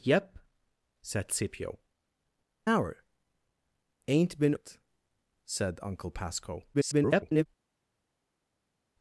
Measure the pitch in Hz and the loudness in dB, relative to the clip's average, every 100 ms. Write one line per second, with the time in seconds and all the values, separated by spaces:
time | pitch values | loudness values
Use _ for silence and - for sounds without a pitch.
0 | 127 165 - - _ _ _ _ _ _ | 4 2 0 -20 _ _ _ _ _ _
1 | - 104 92 - 98 - - - _ _ | -4 -4 -2 -2 -4 -4 -10 -10 _ _
2 | _ _ _ _ _ _ - 220 95 - | _ _ _ _ _ _ 0 0 0 -6
3 | _ _ _ _ _ _ _ _ _ _ | _ _ _ _ _ _ _ _ _ _
4 | - 147 175 143 147 147 - - _ _ | 0 2 2 2 2 2 -6 -20 _ _
5 | _ _ _ _ - - 98 85 101 92 | _ _ _ _ -10 -4 -2 -4 -8 -8
6 | 90 - 87 - - 87 - 139 - 147 | -8 -8 -8 -8 -10 -12 -4 -2 2 2
7 | 147 151 - 151 160 _ _ _ _ _ | 2 2 2 0 0 _ _ _ _ _
8 | _ _ _ _ _ _ _ _ _ _ | _ _ _ _ _ _ _ _ _ _